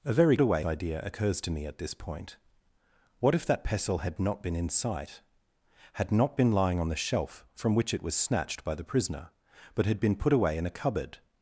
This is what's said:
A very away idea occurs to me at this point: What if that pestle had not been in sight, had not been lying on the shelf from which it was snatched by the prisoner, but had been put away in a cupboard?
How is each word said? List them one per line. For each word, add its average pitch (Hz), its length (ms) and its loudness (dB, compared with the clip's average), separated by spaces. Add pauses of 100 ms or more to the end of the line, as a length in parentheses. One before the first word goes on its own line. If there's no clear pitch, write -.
A 120 100 -2
very 151 260 6
away 90 260 4
idea 80 400 -2
occurs 101 380 -2
to - 80 -6
me 76 160 -4
at 73 140 -12
this 78 160 -8
point: - 420 -12 (800)
What 139 160 4
if 170 140 -2
that - 160 0
pestle 95 420 -2
had 82 140 -6
not 98 200 0
been 85 160 -4
in 85 140 -2
sight, - 520 -6 (720)
had - 180 -2
not 117 240 4
been 123 160 4
lying 92 280 4
on 82 100 0
the 78 140 -4
shelf - 400 -4 (120)
from 110 180 0
which 113 180 2
it - 120 -4
was 82 100 -4
snatched - 500 -2
by 78 120 -2
the 78 80 -10
prisoner, 78 460 -4 (440)
but 104 140 0
had 107 120 0
been 107 140 2
put 147 180 2
away 90 260 2
in 82 100 -2
a - 80 -8
cupboard? 87 420 -4 (240)